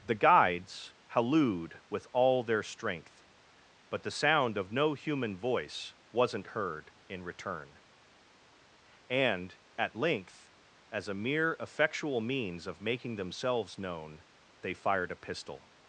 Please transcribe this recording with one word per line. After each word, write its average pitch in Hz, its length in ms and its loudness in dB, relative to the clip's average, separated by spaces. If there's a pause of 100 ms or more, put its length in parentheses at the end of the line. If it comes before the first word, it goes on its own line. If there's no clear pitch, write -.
The 117 100 0
guides 101 760 4 (140)
hallooed 117 720 2 (100)
with 101 220 -4
all 127 320 4
their 110 200 2
strength, - 600 -8 (680)
but 104 140 -4
the 104 80 -4
sound 143 460 2
of 98 140 -4
no 147 220 2
human 127 440 -4
voice 95 580 -4 (160)
wasn't 113 360 0
heard 85 440 -6 (160)
in 92 160 -10
return, 82 560 -10 (1300)
and, 110 460 2 (220)
at 107 180 -2
length, 117 560 -2 (400)
as 101 160 -4
a 101 60 -4
mere 147 460 -2
effectual 139 640 0
means 110 460 -4
of 87 140 -10
making 120 340 -4
themselves 101 640 -4
known, 80 440 -8 (380)
they 92 120 -4
fired 92 380 0
a 85 40 -6
pistol. - 560 -10 (180)